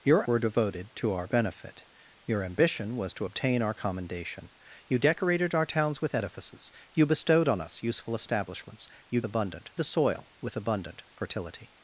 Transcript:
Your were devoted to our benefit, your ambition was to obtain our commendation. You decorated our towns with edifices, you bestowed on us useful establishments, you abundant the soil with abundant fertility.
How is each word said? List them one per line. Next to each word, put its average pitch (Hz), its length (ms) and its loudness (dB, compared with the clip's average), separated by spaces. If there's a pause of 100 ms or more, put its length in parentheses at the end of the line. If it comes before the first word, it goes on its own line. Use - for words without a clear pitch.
Your 151 240 6
were 120 140 4
devoted 104 560 0
to 107 160 0
our 90 160 -2
benefit, - 560 0 (400)
your 107 180 0
ambition 107 540 0
was 95 160 -4
to - 120 -4
obtain 123 380 0
our 110 140 0
commendation. 90 760 -6 (380)
You 131 100 2
decorated 170 560 2
our 160 120 2
towns 151 360 0
with 156 140 -2
edifices, - 560 -6 (220)
you 156 120 6
bestowed 160 420 4
on 104 140 2
us - 220 -6
useful 113 320 -2
establishments, 104 720 -4 (220)
you 120 120 2
abundant 104 520 -4
the 165 80 -4
soil 135 460 0 (120)
with 120 140 -6
abundant 101 480 -4 (120)
fertility. 95 580 -8 (120)